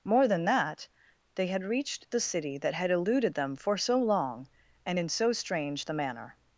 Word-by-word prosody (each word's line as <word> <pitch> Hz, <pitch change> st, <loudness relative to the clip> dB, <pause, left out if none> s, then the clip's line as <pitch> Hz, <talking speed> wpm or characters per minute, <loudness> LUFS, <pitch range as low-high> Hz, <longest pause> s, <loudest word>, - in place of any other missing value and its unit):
More 250 Hz, +6 st, +5 dB
than 180 Hz, -7 st, +1 dB
that, 260 Hz, +6 st, +1 dB, 0.5 s
they 190 Hz, -1 st, 0 dB
had 190 Hz, +1 st, -2 dB
reached 250 Hz, +8 st, -3 dB
the 240 Hz, -, +1 dB
city 155 Hz, -10 st, -2 dB
that 140 Hz, -, -1 dB
had 180 Hz, +2 st, -1 dB
eluded 215 Hz, +6 st, +2 dB
them 135 Hz, -1 st, -2 dB
for 205 Hz, +9 st, -1 dB
so 245 Hz, +6 st, +3 dB
long 155 Hz, -, 0 dB, 0.4 s
and 180 Hz, -1 st, 0 dB
in 170 Hz, -2 st, 0 dB
so 230 Hz, +8 st, +2 dB
strange 150 Hz, -, -3 dB
the 160 Hz, -, -5 dB
manner. 130 Hz, -, -5 dB
180 Hz, 190 wpm, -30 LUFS, 145-225 Hz, 0.5 s, More